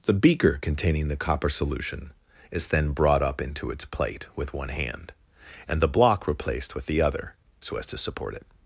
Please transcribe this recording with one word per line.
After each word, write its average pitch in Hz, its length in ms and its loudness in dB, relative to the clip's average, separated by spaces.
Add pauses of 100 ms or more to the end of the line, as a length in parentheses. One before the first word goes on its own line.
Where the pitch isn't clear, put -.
The 107 80 4
beaker 101 480 4
containing 76 460 0
the 73 80 -2
copper 71 340 -2
solution - 600 -4 (380)
is - 180 2
then 76 220 2
brought 73 320 4
up 69 180 -2
into 67 300 -6
its - 160 -4
plate - 500 -6
with 71 180 -6
one 69 180 -6
hand, 62 440 -8 (540)
and 80 140 0
the 80 80 6
block 110 380 4
replaced 64 480 -4
with - 120 -8
the 78 140 2
other - 340 0 (240)
so - 180 -6
as - 120 -6
to - 100 -4
support - 380 -4
it. - 120 -14 (180)